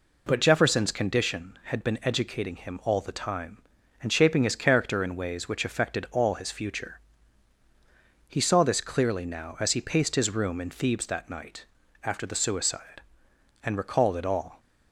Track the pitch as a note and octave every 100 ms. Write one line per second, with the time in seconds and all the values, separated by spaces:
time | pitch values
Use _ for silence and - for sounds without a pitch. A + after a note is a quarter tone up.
0 | _ _ - B2 - D#3 D#3 B2 G2+ -
1 | G#2 A#2+ - F#2 F2+ - - A#2 A#2+ A2
2 | B2+ A#2+ A#2 - F#2+ F2 - F#2 A#2+ G2
3 | - - - F#2 E2+ G2+ _ _ _ _
4 | A2+ - D#3 D#3 A#2 - - B2+ - G2+
5 | F#2 F2+ F2+ F2 - A2 - - A#2 G#2+
6 | - B2+ A2+ F#2+ F#2+ - G#2 - - -
7 | _ _ _ _ _ _ _ _ _ _
8 | _ _ _ D3 - F3+ D3+ G#2+ - -
9 | B2 F#2+ F2 E2 D#2+ - G#2 A#2 - D#3+
10 | D3 - G#2+ G#2+ G2+ F2 E2 - B2+ A2+
11 | - E2 - E2+ - - - _ _ _
12 | - G2 G2 G#2 - F#2+ - - - -
13 | - - _ _ _ _ - G2+ - -
14 | A2+ F2 F#2 F#2 - - _ _ _